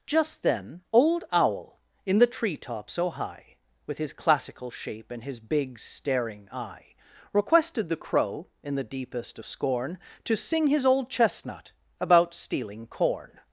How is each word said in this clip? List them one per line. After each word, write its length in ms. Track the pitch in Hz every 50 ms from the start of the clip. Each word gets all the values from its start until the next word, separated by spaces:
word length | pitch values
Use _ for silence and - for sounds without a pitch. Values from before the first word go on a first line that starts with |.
| _
Just 380 | - 285 320 302 - - - -
then 380 | 165 123 101 95 101 151 180 _ _
old 340 | - 233 285 320 339 339 - _
owl 480 | 175 175 151 113 101 92 85 - _ _ _ _ _ _ _
In 140 | 190 190 214
the 80 | 240
tree 300 | 240 240 - 240 202 156
top 320 | - - - 120 107 104 -
so 200 | - 170 175 180
high, 460 | - 139 123 92 87 - - _ _ _ _ _ _ _ _
With 120 | - 143
his 160 | - 156 147 -
classical 580 | - - 170 151 139 - - - - 127 123
shape 400 | - - - 127 107 110 110 _
And 120 | 120 117 113
his 160 | 139 131 113
big 400 | 110 107 156 151 139 131 123 113
staring 720 | - - - - _ 143 131 127 120 113 104 104 101 -
eye, 420 | - 131 117 101 - - - - _ _ _ _ - - - - -
Requested 560 | 202 202 - 320 339 320 - - 240 190 156
the 60 | 160
crow, 520 | 156 - - - 147 117 101 104 135 180 _ _ _ -
In 120 | 143 143
the 80 | 139 127
deepest 560 | 110 139 135 127 _ - 123 117 - -
of 80 | 117 107
scorn, 540 | - - _ - 135 127 120 123 147 180 - - - - - _
To 100 | - 226
sing 340 | - - - 330 320 311 285
his 160 | 285 302 254
old 240 | 269 262 269 254 -
chestnut 640 | - - 240 208 - - - 117 98 85 - - _ _ _ _ _ _
About 320 | 185 165 175 170 175 170
stealing 540 | - - - - - 139 120 101 104 110 113
corn. 520 | - - - 180 143 107 85 73 - - - _ _